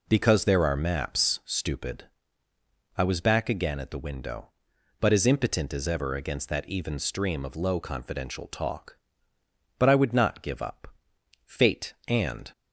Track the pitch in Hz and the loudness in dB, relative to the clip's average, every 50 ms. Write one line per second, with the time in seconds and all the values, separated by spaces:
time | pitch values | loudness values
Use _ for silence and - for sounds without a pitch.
0 | _ _ 107 107 - 117 110 101 - 107 95 90 80 73 71 69 78 87 87 76 | _ _ 2 4 6 4 4 4 4 4 4 4 4 2 2 0 0 0 0 -2
1 | 60 - _ - - - - - _ - - - - - 71 65 - 62 64 - | -4 -4 _ -2 0 0 -2 -6 _ -8 -8 -4 -2 -4 -4 -4 -6 -8 -8 -10
2 | - _ _ _ _ _ _ _ _ _ _ _ _ _ _ _ _ _ _ - | -14 _ _ _ _ _ _ _ _ _ _ _ _ _ _ _ _ _ _ 0
3 | 92 92 92 85 - 113 110 113 - - 110 90 87 80 73 69 69 - - 69 | 2 2 2 2 2 2 2 2 2 0 -2 0 -2 -2 -2 -4 -6 -8 -8 -8
4 | 69 71 71 65 64 64 58 55 - _ _ _ _ _ _ _ _ _ _ _ | -6 -6 -8 -6 -6 -8 -8 -8 -12 _ _ _ _ _ _ _ _ _ _ _
5 | - 104 107 101 85 120 139 139 - - - 82 76 - - 71 69 85 82 80 | 2 4 4 6 6 4 4 4 2 -2 0 -2 -2 -2 -4 -4 -2 -2 -2 -2
6 | 71 67 67 69 69 80 73 69 - - 76 73 - - 92 95 85 78 76 71 | -2 -2 -4 -4 -4 -4 -4 -4 -4 -4 -4 -6 -4 -4 -6 -6 -4 -4 -6 -4
7 | - - - 95 98 95 90 143 67 67 65 80 90 92 92 85 - - 73 65 | -4 -6 -4 -2 -2 -2 -2 -2 -6 -6 -4 -2 -2 0 0 -2 -4 -6 -8 -8
8 | 64 - 71 67 65 - - - - - - - 80 65 - - _ - - _ | -6 -6 -6 -6 -6 -8 -10 -12 -12 -14 -8 -4 -4 -4 -4 -6 _ -20 -20 _
9 | _ _ _ _ _ _ _ _ _ _ _ _ _ _ _ _ 127 131 139 139 | _ _ _ _ _ _ _ _ _ _ _ _ _ _ _ _ 4 6 6 6
10 | 139 117 110 123 113 - - - - 76 65 - 60 57 - _ - - - _ | 4 2 4 2 2 2 -2 -6 -8 -8 -6 -6 -8 -8 -8 _ -20 -20 -20 _
11 | _ _ _ _ _ _ _ _ _ _ - - 127 107 - - - - - _ | _ _ _ _ _ _ _ _ _ _ 0 2 2 2 2 0 -10 -14 -14 _
12 | _ - 120 117 95 67 57 53 50 - _ _ _ _ | _ -2 0 0 0 -2 -4 -8 -14 -16 _ _ _ _